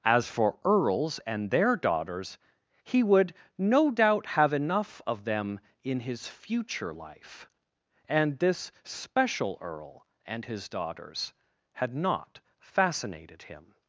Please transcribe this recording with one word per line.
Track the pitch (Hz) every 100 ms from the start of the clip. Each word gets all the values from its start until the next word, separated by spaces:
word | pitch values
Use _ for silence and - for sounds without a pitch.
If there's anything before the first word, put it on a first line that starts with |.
As | 113 120 117
for | - 107 -
Earls | 180 208 123 95 156 -
and | - 107 104
their | 127 220
daughters | 233 104 80 80 90 95 - _ _ _ _
he | - 254
would | 214 190 180 - - -
no | 196 262 311
doubt | 226 214 214 -
have | - 151
enough | 143 147 196 208 -
of | - 113
them | 107 107 101 101 _ _
in | 131 131
his | 117 120 -
future | - - 233 226 - 90
life, | 80 80 - - - - _ _ _ _ _ -
and | 151 151 135
this | 180 180 - _
special | - - - 262 254 - 107 92
Earl | 87 78 73 - _ _ -
and | 113 117
his | 107 -
daughters | 101 82 82 76 78 - _ _ _ _
had | - 127
not | 131 185 113 - - _ _
fascinated | - - 185 160 110 80 82 82
him. | - 76 87 _